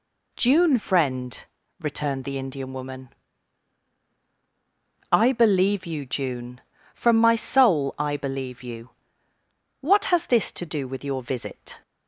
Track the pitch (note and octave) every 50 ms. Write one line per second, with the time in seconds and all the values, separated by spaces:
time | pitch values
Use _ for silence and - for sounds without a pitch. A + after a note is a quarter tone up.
0 | _ _ _ _ _ _ _ - - A#3 C#4 D#4+ F4+ E4 C#4 A3 - - F#3+ F3
1 | D#3 C3+ C3 B2+ B2+ B2 - - - _ _ _ _ _ _ _ - D3+ - -
2 | D3 C#3+ C3+ C3+ B2 C#3 C#3 C3+ C3+ C3+ C3 C3+ C3+ C3 C3 C3 B2+ C3 C3 C3
3 | C3 B2 _ _ _ _ _ _ _ _ _ _ _ _ _ _ _ _ _ _
4 | _ _ _ _ _ _ _ _ _ _ _ _ _ _ _ _ _ _ _ _
5 | _ _ - F#3 A3 B3+ B3+ - A#3 A3 G3 F3+ F#3+ G3+ G#3 F#3+ - E3+ D#3+ D3+
6 | C#3 B2+ - - C3+ C3 B2 B2 A#2+ B2 B2 A#2+ _ _ _ _ _ _ _ -
7 | - A#3 A3+ A3+ A3+ A3+ A#3 A3 - - - C4+ C4 A3 E3+ D3 C#3 C#3 - -
8 | D3+ D3 D3 C#3+ - C3+ C3+ C3+ C3+ B2+ B2 - - B2 A#2 A2+ A#2 B2 _ _
9 | _ _ _ _ _ _ _ _ _ _ _ _ _ _ _ _ - C#4+ F#4+ G4+
10 | - - F4+ E4 - - B3 A3+ - - - - F3 D3+ - D3 C3+ B2 C3 B2+
11 | - C#3+ C3+ C3 B2 - C3+ A#2+ - G2+ - _ _ - - - _ _ _ _
12 | _